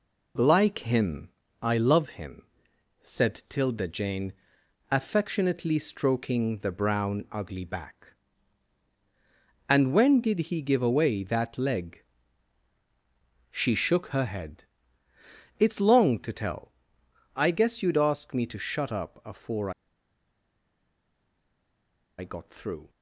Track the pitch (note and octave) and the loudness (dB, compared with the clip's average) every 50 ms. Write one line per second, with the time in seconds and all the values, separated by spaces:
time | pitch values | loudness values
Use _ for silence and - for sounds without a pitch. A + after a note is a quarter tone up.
0 | _ _ _ _ _ _ _ C3 B2 C#3 E3 F#3+ G#3 G#3 G3+ - - A#2 A#2+ A#2 | _ _ _ _ _ _ _ 2 4 6 6 6 4 2 0 -4 -4 0 2 2
1 | G#2+ F2+ D2+ C#2 E2+ - _ _ _ _ _ _ - A2+ A#2 A2+ A2+ B2 D3 E3+ | 2 2 -2 -6 -10 -16 _ _ _ _ _ _ -2 0 2 2 4 6 4 4
2 | D3+ - - - D#2+ C#2 - - _ _ _ _ _ _ _ _ _ _ _ _ | 4 0 -10 -12 -12 -12 -14 -18 _ _ _ _ _ _ _ _ _ _ _ _
3 | _ - - - B2+ A2 - - - _ - C#3+ C3+ C3 A#2+ G#2 G2 E2+ E2 - | _ -10 0 0 0 0 0 -6 -16 _ -4 -2 -2 -2 -2 -2 -6 -6 -4 -4
4 | G#2 G2 G2 F#2+ F#2+ F#2+ - _ _ _ _ _ _ _ _ _ _ _ C#3+ C3+ | -4 -4 -2 -4 -6 -6 -10 _ _ _ _ _ _ _ _ _ _ _ -2 -2
5 | - - - G#3+ G#3 - - - F#3 F3+ F3 - - D#3+ D#3 D3+ - - - - | -2 0 -2 -2 -2 0 -2 -2 0 0 -2 -2 -2 -2 -2 -2 -2 -6 -8 -2
6 | - C3+ C3 B2 - - B2 A#2+ A2+ A2+ A2 G2+ - G2 F2 F#2 G2+ G#2 G#2 G#2 | 0 0 0 0 -2 -2 -2 0 0 0 -2 -4 -6 -6 -4 -2 0 0 0 0
7 | G2+ G2+ G2+ G2+ - _ - G#2+ G2 - G2 F#2 F#2 E2+ F#2 F2+ E2 - - _ | 0 -2 -2 -4 -6 _ -8 -8 -8 -6 -8 -10 -8 -8 -8 -10 -10 -12 -18 _
8 | - - _ _ _ _ _ _ _ _ _ _ _ _ _ _ _ _ _ _ | -20 -20 _ _ _ _ _ _ _ _ _ _ _ _ _ _ _ _ _ _
9 | _ _ _ _ _ _ _ _ _ _ _ _ _ - C#3 C#3+ C#3 C3 C3+ G3 | _ _ _ _ _ _ _ _ _ _ _ _ _ 2 4 4 4 4 4 4
10 | B3 C#4+ C#4+ B3 - A3 G#3+ F3 D#3 - F3 E3 C#3 C3+ C#3 B2 B2 A#2 B2 C#3 | 6 6 4 4 4 2 -2 -2 -2 -4 -4 -4 0 0 0 2 2 2 2 2
11 | D#3+ D3+ A2 G2 G2 F#2 A#2 A2+ A#2 - - - B2+ C#3 B2+ F#2+ F2 E2+ - - | 2 2 0 -2 -2 -2 -2 -2 -2 -4 -4 -4 -2 -2 -2 -4 -6 -8 -14 -20
12 | _ _ _ _ _ _ _ _ _ _ _ _ _ _ _ _ _ _ _ _ | _ _ _ _ _ _ _ _ _ _ _ _ _ _ _ _ _ _ _ _
13 | _ _ _ _ _ _ _ _ _ _ - - - B2+ A2+ - - - E3+ F3+ | _ _ _ _ _ _ _ _ _ _ -8 -2 0 0 0 0 0 0 0 0
14 | F3 - - C3+ C3 F#2 G2 F#2+ E2 D#2 D2+ - _ _ _ _ _ _ _ _ | -2 -4 -4 -4 -4 -2 -6 -8 -10 -10 -14 -18 _ _ _ _ _ _ _ _
15 | _ _ _ _ - - - - - _ _ _ G#3+ A3 - - G3+ G#3 A#3+ B3+ | _ _ _ _ -20 -20 -20 -20 -20 _ _ _ 2 2 2 2 4 6 6 8
16 | G#3+ D3 A#2+ - - A#2 G#2+ - A2 F#2+ - - - _ _ _ _ _ _ _ | 6 4 2 0 -4 -10 -8 -4 -4 -4 -6 -6 -14 _ _ _ _ _ _ _
17 | _ _ _ _ _ _ _ C3+ C#3+ F3 E3+ F#3 A3 A#3 - - - F3+ D#3 D3+ | _ _ _ _ _ _ _ 0 0 0 2 2 0 0 0 -2 -2 0 2 2
18 | D3 D3 D3 - - - - B2+ A#2+ A#2 - G#2+ - - - D#3+ C#3+ - A2+ G2 | 2 2 0 -2 -6 -6 -4 -4 -4 -4 -6 -8 -8 -6 -4 -4 -4 -4 -4 -6
19 | E2 - _ - _ G#2+ G2 - - - A2+ G#2+ G2+ F#2+ F#2 _ _ _ _ _ | -6 -8 _ -16 _ -16 -16 -14 -8 -6 -4 -4 -4 -4 -6 _ _ _ _ _
20 | _ _ _ _ _ _ _ _ _ _ _ _ _ _ _ _ _ _ _ _ | _ _ _ _ _ _ _ _ _ _ _ _ _ _ _ _ _ _ _ _
21 | _ _ _ _ _ _ _ _ _ _ _ _ _ _ _ _ _ _ _ _ | _ _ _ _ _ _ _ _ _ _ _ _ _ _ _ _ _ _ _ _
22 | _ _ _ - F#2 F2+ - F2 - _ - - - A2 F2 D2+ D#2 - _ _ | _ _ _ -14 -12 -10 -10 -12 -12 _ -20 -10 -8 -8 -8 -8 -10 -20 _ _